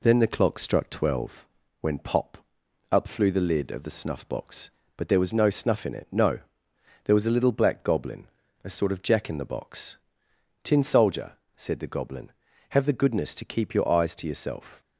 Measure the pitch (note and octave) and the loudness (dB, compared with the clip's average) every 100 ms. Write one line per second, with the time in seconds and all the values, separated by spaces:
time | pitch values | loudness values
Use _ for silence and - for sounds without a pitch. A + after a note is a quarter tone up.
0 | A#2 A#2+ A2+ - F#2 - - E2 - - | 6 4 4 4 2 2 0 0 0 -2
1 | D2+ B1+ A1+ - _ _ _ _ D#2+ D2 | -2 -2 -6 -12 _ _ _ _ -4 -4
2 | - - - - _ _ _ _ _ G2 | -2 -2 -2 -20 _ _ _ _ _ 0
3 | - - G2 F#2 F2+ D#2+ B1 A1 D#2+ - | 0 0 2 2 0 0 -2 -8 -8 -8
4 | D#2+ C#2 - A#1 - - - _ _ - | -6 -8 -6 -8 -8 -14 -14 _ _ -10
5 | E2 F#2+ F#2 A2+ G#2+ - - G#2 - A1 | 0 2 2 2 2 2 -2 -2 -4 -10
6 | - G#2+ G2+ A#1+ - _ _ _ _ _ | -4 2 2 2 -10 _ _ _ _ _
7 | - G#2+ A2 A#2 B2+ A#2 G#2 - - D#2 | 2 2 4 2 2 4 0 2 0 0
8 | B1 G1+ - _ _ _ F2+ - G2 F#2+ | -2 -12 -16 _ _ _ -12 -2 -2 -2
9 | - A2 - D2+ C2+ A1+ - - - - | 2 0 0 -8 -6 -8 -8 -12 -12 -14
10 | _ _ _ _ _ _ - D3 C3+ B2+ | _ _ _ _ _ _ 0 0 4 4
11 | G#2+ - - _ _ - - D#2 D2+ C#2+ | 4 0 -10 _ _ -12 -6 -6 -4 -6
12 | C2 C2+ G#1+ _ _ _ _ C#3 C#3 B2+ | -6 -10 -14 _ _ _ _ 0 0 0
13 | C3+ A2 D2 - - - A2 G#2 - E2+ | 0 0 -4 -8 -6 -4 -2 -2 2 2
14 | E2+ - D#2+ D2 - A#1+ - - _ | 2 -4 -6 -6 -6 -10 -14 -20 _